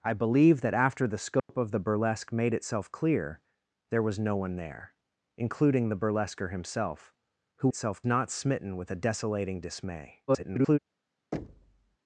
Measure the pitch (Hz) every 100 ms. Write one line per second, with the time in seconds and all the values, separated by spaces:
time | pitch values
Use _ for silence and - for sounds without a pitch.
0 | 117 107 113 131 160 143 117 104 135 -
1 | 123 104 - 131 - - 113 104 92 104
2 | 113 107 - 113 117 113 - 110 92 -
3 | 160 135 76 78 _ _ _ _ _ 113
4 | 110 101 107 101 95 90 80 57 - _
5 | _ _ _ - 117 - 147 131 113 101
6 | 107 107 101 - 92 90 85 - 95 76
7 | - _ _ _ _ _ 131 - 113 95
8 | 123 123 117 - 139 135 98 92 90 92
9 | 113 107 110 104 95 92 85 - 95 82
10 | 67 - - 135 - 95 135 147 _ _
11 | _ _ _ - - - _ _ _ _